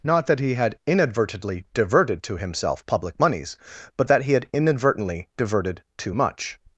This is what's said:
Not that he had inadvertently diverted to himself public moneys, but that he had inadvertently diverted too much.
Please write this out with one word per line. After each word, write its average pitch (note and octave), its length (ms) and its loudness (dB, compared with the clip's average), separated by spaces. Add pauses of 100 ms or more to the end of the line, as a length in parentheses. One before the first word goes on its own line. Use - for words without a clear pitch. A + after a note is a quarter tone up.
Not D#3+ 240 2
that D3 120 2
he C3+ 160 0
had A#2+ 220 0 (100)
inadvertently G#2+ 840 0
diverted A2 500 2
to G2+ 140 -6
himself E2+ 480 -4
public F2 340 -4
moneys, A2 380 0 (400)
but C3 100 0
that C3 160 4
he C#3 100 2
had B2 180 2
inadvertently B2+ 760 0 (100)
diverted G2+ 460 -2 (140)
too F#2+ 180 -6
much. - 460 -4 (180)